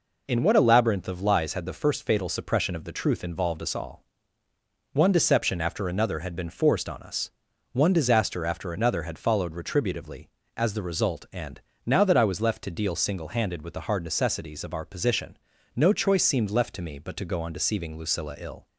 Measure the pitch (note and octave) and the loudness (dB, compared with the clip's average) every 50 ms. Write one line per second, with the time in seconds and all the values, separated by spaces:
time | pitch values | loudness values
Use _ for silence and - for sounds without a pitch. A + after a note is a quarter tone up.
0 | _ _ _ _ _ - B2+ A#2 C3 F#3+ A#3 A3+ C3+ A2+ A2+ B2 A#2 A#2 G#2 F#2+ | _ _ _ _ _ -2 0 2 4 4 6 6 6 8 6 6 6 4 0 0
1 | - - F2+ F2+ F#2+ G#2 G2+ F2 E2 D#2 - F#2 E2+ E2+ D#2+ - - D3 C#3 - | -2 -6 -6 -2 2 2 2 2 2 0 -4 -4 -6 -6 -6 0 0 0 0 0
2 | - - A2 G2+ F#2+ F2 - - - - - G#2 - - F2 E2 D#2 - D#2+ - | 0 0 0 2 0 -2 -4 -6 -2 0 0 0 0 -2 -4 -6 -6 -8 -10 -2
3 | - D#3 B2 - - F2 E2+ E2 F2+ E2+ E2 D#2 E2 - - A2 - - - - | 0 0 0 0 -2 -6 -2 0 0 0 0 -2 -6 -6 -6 -6 -6 -8 -12 -18
4 | _ _ _ _ _ _ _ _ _ _ _ _ _ _ _ _ _ _ _ C3+ | _ _ _ _ _ _ _ _ _ _ _ _ _ _ _ _ _ _ _ 4
5 | E3 G3 F#3 E3 - - D3 A#2+ - - - E2+ E2 E2+ - - G2+ F2+ F2+ G2 | 4 6 4 4 4 4 4 2 2 0 -2 0 -2 -2 -2 -2 -4 -2 0 0
6 | A2 G#2 E2+ D#2 D#2+ F#2 E2+ E2+ E2+ E2 - - D#3 D3+ A2+ F#2 - - D2 - | 0 0 0 -4 -4 -6 -6 -4 -6 -6 -2 2 2 2 2 2 -2 -8 -8 -10
7 | - - - - - - _ _ _ _ _ _ _ _ _ A#2+ D3 F3+ F#3+ E3+ | -12 -10 -8 -8 -8 -8 _ _ _ _ _ _ _ _ _ 2 2 4 4 4
8 | C3 A2 A#2 A2 G#2 - - F2+ D#2+ E2 E2+ - - F2+ E2+ E2+ A2+ A#2+ G#2 F2 | 4 6 4 4 4 2 -4 -2 -2 -2 -2 -2 -4 -6 -4 0 0 0 0 0
9 | D#2+ E2 D#2+ - - A#2+ A2 G2+ F2+ E2+ D#2+ E2 D#2 - - D3 B2 G2 E2+ E2 | -4 -4 -8 -2 0 2 2 2 0 -2 -4 -8 -8 0 0 0 0 0 -4 -4
10 | - D2+ C#2+ C2 - _ _ _ _ _ _ - A#2 A2 G2 G#2+ F2+ F2 E2 E2 | -8 -10 -12 -12 -14 _ _ _ _ _ _ -2 -2 0 0 -2 -4 -4 -2 0
11 | A2+ F#2+ E2 - - _ - F#2 D#2 D2 C#2 - _ _ _ _ _ A#2 B2+ D#3+ | 0 0 0 -4 -12 _ -10 -8 -8 -8 -10 -14 _ _ _ _ _ 0 4 4
12 | G3+ F#3 E3+ C3 A#2 G2+ F2+ E2 A2 A2+ A2+ - - G2 F2 F#2 G#2 F#2+ E2+ - | 4 6 6 4 4 4 2 0 0 0 0 -2 -8 -8 -4 -2 -2 -2 0 -2
13 | - - G2 F2+ D#2+ D#2 - A#2+ A2+ F#2 F2 D#2+ D2+ E2 - F2+ E2 - G#2+ F#2+ | -2 -2 -2 -4 -6 -4 -2 -2 -2 -2 -4 -6 -8 -8 -8 -8 -2 -2 -2 -2
14 | E2+ E2+ - - C3+ A2+ - - E2 D#2 D2+ C#2+ - E2+ E2 D#2+ D#2+ _ - F2+ | -2 -4 -2 -2 0 0 -2 -4 -8 -10 -10 -10 -8 -6 -6 -8 -8 _ -8 -2
15 | F2 B2 A2+ - D#2+ - - _ _ _ _ _ _ _ _ A#2+ C#3+ F#3 G#3 - | 0 0 0 0 -6 -8 -16 _ _ _ _ _ _ _ _ 2 4 4 4 4
16 | - G3 G3 F#3 - - - B2+ A2 G2 G#2 A#2+ A#2+ - - - F2 E2 D2 C#2+ | 2 2 2 4 2 2 2 0 0 2 2 0 0 0 -4 -8 -8 -8 -8 -8
17 | - F#2 F2 - G2 E2+ F#2+ E2+ E2 E2+ D#2 D#2+ - - A2 F#2+ E2 D#2 D#2+ D#2+ | -10 -10 -8 -8 -4 -4 -2 -4 -4 -4 -4 -4 -4 -2 -2 -4 -4 -6 -8 -8
18 | E2 - - - D#2 D2+ D2 E2 F2 D#2 C2 C2+ _ _ _ | -6 -4 -4 -4 -4 -8 -8 -8 -10 -10 -10 -12 _ _ _